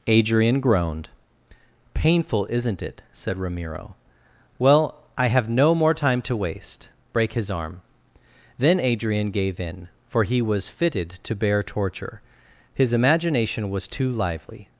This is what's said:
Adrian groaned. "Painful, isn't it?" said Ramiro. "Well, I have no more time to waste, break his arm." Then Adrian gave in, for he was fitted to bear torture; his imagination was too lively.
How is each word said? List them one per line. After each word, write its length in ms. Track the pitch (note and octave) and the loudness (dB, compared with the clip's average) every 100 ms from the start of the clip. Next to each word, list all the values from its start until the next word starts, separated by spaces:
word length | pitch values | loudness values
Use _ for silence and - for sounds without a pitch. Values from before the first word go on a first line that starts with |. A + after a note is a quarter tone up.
| - | 4
Adrian 520 | A2+ A2 A2+ A2+ C3+ | 4 4 2 4 2
groaned. 500 | B2+ F#2+ E2+ D#2 D#2 - _ _ _ - _ _ _ | 2 2 2 -4 -10 -18 _ _ _ -20 _ _ _
"Painful, 540 | - D#3 E3+ E3 G#2 G2 | 0 2 2 2 -2 0
isn't 340 | B2 A#2+ F#2+ | -2 -2 -4
it?" 200 | E2+ - _ | -6 -10 _
said 240 | - - F#2 | -10 -6 -4
Ramiro. 600 | F2+ F2 E2 D#2+ - - _ _ _ _ _ _ | -4 -4 -6 -10 -12 -20 _ _ _ _ _ _
"Well, 360 | C3 D3 D#3 - _ - | 6 6 4 -6 _ -2
I 100 | B2 | 2
have 220 | B2+ A2 | 2 2
no 240 | A#2 D3+ | 2 4
more 180 | E3+ D#3 | 4 2
time 280 | D#3 C#3+ B2 | 2 0 0
to 140 | - A#2 | -2 -2
waste, 520 | F2+ - - - - _ _ | -2 -4 -12 -14 -16 _ _
break 200 | A#2 A2+ | -2 0
his 180 | A#2+ G2+ | -2 -2
arm." 320 | F2 D#2+ F2+ _ _ _ _ _ _ _ - | -4 -6 -10 _ _ _ _ _ _ _ -2
Then 200 | C3+ F#3 | 2 2
Adrian 520 | B2+ A2+ A2+ G#2 G#2 | 0 0 0 0 0
gave 280 | G2 F#2+ F2+ | 0 -2 -2
in, 300 | E2+ F2 F2+ _ _ | -8 -8 -14 _ _
for 160 | A#2 | 0
he 180 | G2 B2 | 2 0
was 260 | A2 G#2 - | 2 0 -2
fitted 500 | - E3+ A2 E2+ - | -2 -2 0 -6 -10
to 120 | - | -8
bear 280 | G2+ G#2 G#2 | -2 0 0
torture; 580 | - - G2 - - - _ _ _ _ _ | -2 -4 -4 -4 -12 -12 _ _ _ _ _
his 180 | - B2+ | -2 2
imagination 800 | A#2 B2+ D#3+ E3+ C3+ A2 - G#2 | 4 2 2 0 0 -2 -2 -4
was 180 | G2 - | -4 -6
too 220 | - C3 | -4 -2
lively. 580 | A#2+ F2+ E2 - - - | 0 -2 -4 -10 -18 -18